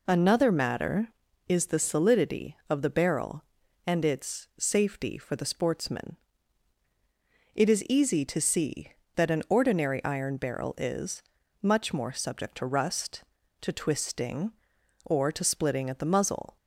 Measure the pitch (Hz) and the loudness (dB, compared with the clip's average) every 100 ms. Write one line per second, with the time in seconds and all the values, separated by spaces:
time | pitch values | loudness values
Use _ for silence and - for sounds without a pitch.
0 | - 180 180 233 269 165 123 120 - 165 | 2 4 6 6 4 4 2 0 -2 -2
1 | 226 _ _ _ - 175 - 160 - 151 | -4 _ _ _ -2 0 2 -2 0 2
2 | 185 240 147 - - - _ 147 139 151 | 4 4 2 -4 -10 -16 _ -2 0 2
3 | 180 139 53 151 _ _ _ _ - 175 | 2 0 -4 -10 _ _ _ _ -2 0
4 | 156 131 - - - _ - 208 208 - | 0 0 -6 -12 -14 _ 0 2 0 -2
5 | 120 - - - - - 170 160 - - | -8 -8 -8 -6 -6 -2 -2 -2 -6 -8
6 | - 165 _ _ _ _ _ _ _ _ | -8 -16 _ _ _ _ _ _ _ _
7 | _ _ _ _ _ - 214 208 - 269 | _ _ _ _ _ 2 4 4 4 2
8 | 277 165 135 160 - 180 147 - - _ | 4 2 0 -2 0 0 -2 -6 -14 _
9 | _ - 165 160 - 214 262 185 139 131 | _ 0 2 0 2 2 4 2 0 -2
10 | 151 139 135 135 127 - - - 127 120 | -4 -4 -4 -4 -4 -4 -6 -4 -6 -4
11 | 139 - _ _ _ _ 196 214 - 151 | -6 -10 _ _ _ _ 0 0 0 -4
12 | 117 - - 123 - - 127 139 147 - | -4 -6 -8 -8 -10 -6 -2 0 -2 -4
13 | - - _ _ _ _ - - - 143 | -8 -14 _ _ _ _ -8 -4 -2 -2
14 | - - 120 135 208 _ _ _ _ _ | -4 -6 -6 -4 -6 _ _ _ _ _
15 | - 151 139 - 175 - 156 135 131 131 | -2 0 0 0 -4 0 0 0 -4 -4
16 | 151 190 196 - - _ | 2 2 2 -4 -10 _